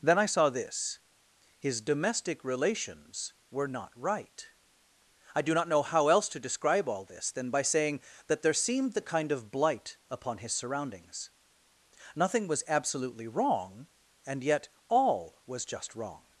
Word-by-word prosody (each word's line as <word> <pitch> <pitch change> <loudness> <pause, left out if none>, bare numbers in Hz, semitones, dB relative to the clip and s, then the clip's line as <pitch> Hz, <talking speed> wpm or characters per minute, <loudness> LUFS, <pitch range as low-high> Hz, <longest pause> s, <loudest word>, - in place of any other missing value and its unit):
Then 165 +4 +7
I 210 - +6
saw 160 -7 +5
this 130 - -3 0.6
his 130 -5 -1
domestic 165 - 0
relations 130 - -2 0.2
were 140 +3 -2
not 125 -3 -8
right. 210 - -4 0.9
I 150 - +4
do 160 +2 +1
not 170 +1 +2
know 150 -2 +5
how 160 -1 +4
else 210 +6 +7
to - - -8
describe 200 - +1
all 95 - -4
this - - -4
than 125 -1 -6
by 140 - +3
saying 145 0 +2 0.3
that 155 - +1
there 160 -1 +5
seemed 255 - +2
the - - 0
kind 160 -3 -1
of 120 -8 -3
blight 155 +4 0
upon - - -6
his - - -3
surroundings. 120 -9 -5 0.9
Nothing 190 +6 +2
was 150 -4 +1
absolutely 130 -6 -1
wrong, 105 - -1 0.4
and 135 -1 -6
yet 150 +1 +2 0.2
all 255 +3 +3
was - - -5
just - - -8
wrong. - - -10
150 Hz, 155 wpm, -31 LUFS, 130-170 Hz, 0.9 s, Then